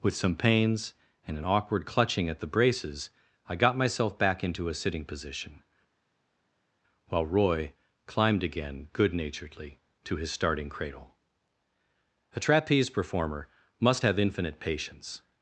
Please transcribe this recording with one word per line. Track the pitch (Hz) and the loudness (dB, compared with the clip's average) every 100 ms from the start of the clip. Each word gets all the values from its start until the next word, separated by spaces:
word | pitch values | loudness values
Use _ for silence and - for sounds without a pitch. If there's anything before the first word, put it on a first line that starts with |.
With | 104 | 0
some | - 95 | 0 0
pains | 85 117 110 110 110 - _ _ _ - | 2 4 4 4 0 -4 _ _ _ -10
and | 76 | -6
an | |
awkward | 85 101 - 101 | 0 0 2 -4
clutching | - - 117 - 82 | 0 0 2 0 -2
at | 80 | -4
the | 78 | -2
braces | 110 127 120 78 71 - _ _ _ - | 2 4 2 -6 -10 -12 _ _ _ -8
I | |
got | 85 120 127 | 2 2 4
myself | 127 - 110 - | 0 0 -2 2
back | 98 92 | 0 2
into | 92 85 85 | -2 -2 -4
a | |
sitting | 78 95 82 | -2 -4 -4
position, | 73 76 73 - - 76 _ _ _ _ _ _ _ _ _ _ _ _ _ _ _ | -8 -10 -10 -10 -12 -16 _ _ _ _ _ _ _ _ _ _ _ _ _ _ _
while | 87 | -2
Roy | 80 95 98 82 73 _ _ _ - | 2 4 4 2 -2 _ _ _ -6
climbed | - 110 101 | 2 2 2
again | 85 80 73 67 71 | 0 -6 -8 -10 -10
good | - 101 | 2 2
naturedly | 87 78 - 76 - 73 - _ _ | 2 -4 -8 -14 -14 -14 -16 _ _
to | - 78 | -8 -6
his | 80 | -4
starting | - 85 76 73 | -2 0 0 -6
cradle. | - 76 69 - _ _ _ _ _ _ _ _ _ _ _ _ - | -8 -8 -10 -18 _ _ _ _ _ _ _ _ _ _ _ _ -4
A | |
trapeze | - 151 156 139 131 | 4 2 4 2 2
performer | - 87 92 80 73 71 _ _ _ | -2 -2 0 0 -4 -10 _ _ _
must | 117 131 | 2 4
have | 110 95 | 2 2
infinite | 101 92 85 - | 0 0 -6 -4
patience. | - 76 - 73 - - _ _ | -6 -4 -6 -12 -16 -16 _ _